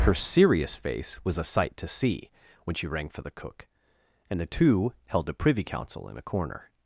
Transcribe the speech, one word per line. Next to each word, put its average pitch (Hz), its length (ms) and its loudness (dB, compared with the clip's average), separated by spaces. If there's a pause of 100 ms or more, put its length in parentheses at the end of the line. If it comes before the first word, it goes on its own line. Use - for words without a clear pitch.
Her - 140 6
serious 123 600 4
face - 480 -6
was 90 140 0
a 82 60 -4
sight - 340 -2
to - 100 -10
see, - 440 -2 (320)
when 85 100 -4
she 85 140 -6
rang 76 220 -6
for - 120 -12
the - 80 -12
cook, - 380 -14 (640)
and 92 80 -2
the 85 80 -2
two 120 460 4 (120)
held 85 240 0
a - 40 -6
privy 127 300 2
council - 460 -8
in 52 80 -12
a - 60 -14
corner. - 480 -6 (140)